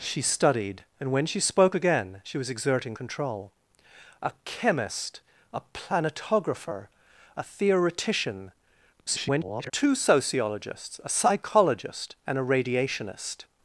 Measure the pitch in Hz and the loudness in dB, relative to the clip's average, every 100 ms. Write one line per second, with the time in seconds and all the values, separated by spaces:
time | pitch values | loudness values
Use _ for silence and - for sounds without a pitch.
0 | - - - - 156 117 101 95 - _ | -4 -2 -2 4 4 4 -2 -8 -16 _
1 | 135 135 160 202 - - 185 185 180 143 | -2 0 0 0 0 6 4 6 2 2
2 | 95 98 - 147 127 117 139 131 120 110 | 0 -12 -8 -6 -6 -4 0 0 -2 -10
3 | 117 - 143 107 98 _ _ _ _ - | -10 -6 -6 -6 -10 _ _ _ _ -20
4 | - - 139 - - - 240 156 101 - | -20 -6 -6 -6 -14 0 2 2 -2 -6
5 | - - _ _ _ - _ - - 185 | -10 -12 _ _ _ -10 _ -18 -2 0
6 | 156 - - 220 190 196 - 98 104 _ | 0 -4 0 0 0 -4 -6 -10 -12 _
7 | _ - - - - - 202 190 175 165 | _ -20 -12 -10 -10 0 2 4 2 0
8 | - - - 98 95 _ _ _ _ _ | -2 -2 -2 -6 -12 _ _ _ _ _
9 | - - - 139 92 107 - - 285 262 | -6 -4 0 0 0 -8 -6 0 2 4
10 | - 151 - 135 107 104 - - - - | 6 6 4 -2 -2 -4 -8 -12 -14 -14
11 | - - - 202 - 220 180 113 - - | -6 2 2 2 4 6 6 2 -4 -10
12 | - - - 135 127 135 123 123 135 - | -14 -10 -4 -2 2 0 2 0 0 -4
13 | 104 95 - - - _ | -8 -10 -12 -12 -18 _